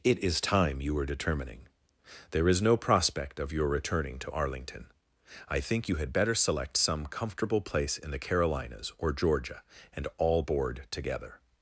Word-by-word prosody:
It 125 -1 +5
is 90 -5 +1
time 85 -10 +3
you 75 +2 -2
were 70 -2 -1
determining. 70 -1 -4 0.6
There 80 +3 +3
is 90 0 +6
no 110 +3 +6
prospect - - +2
of 75 - -5
your 75 -1 +1
returning 70 -1 -2
to - - -8
Arlington. 65 -5 -5 0.6
I - - 0
think 115 -2 -2
you 95 - +1
had 75 -1 -5
better 115 +3 +3
select - - +2
some 75 -1 +3
comfortable 110 +4 -2
place 75 -7 -1
in 80 - -12
the 70 - -5
Carolinas 70 -7 -1
or - - 0
Georgia, - - -1 0.3
and - - -6
all 80 0 +3
board 65 -2 -2
together. - - -6
80 Hz, 170 wpm, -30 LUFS, 70-95 Hz, 0.6 s, is